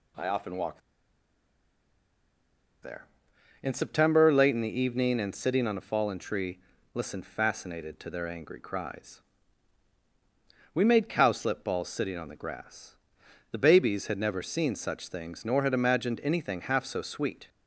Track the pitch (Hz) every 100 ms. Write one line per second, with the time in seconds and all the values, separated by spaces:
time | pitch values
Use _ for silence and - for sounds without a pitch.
0 | _ - 87 101 - 92 85 - _ _
1 | _ _ _ _ _ _ _ _ _ _
2 | _ _ _ _ _ _ _ _ - -
3 | - _ _ _ _ _ 135 127 143 -
4 | 156 160 160 139 139 117 113 117 127 120
5 | 123 120 101 - 131 127 117 98 - 110
6 | 104 92 - 104 92 90 _ _ _ 117
7 | - 95 - - 110 - 92 85 78 76
8 | 87 87 85 85 76 65 - 95 80 -
9 | - - _ _ _ _ _ _ _ _
10 | _ _ _ _ _ _ _ 160 220 233
11 | - - 131 107 113 - - 90 87 -
12 | 98 90 78 - 80 64 - - - _
13 | _ _ - - _ 107 135 185 127 101
14 | - 98 107 92 - - 156 - - 80
15 | - 87 82 - 110 135 135 127 123 127
16 | 120 117 139 165 - 90 - 135 - 92
17 | - - 143 - - _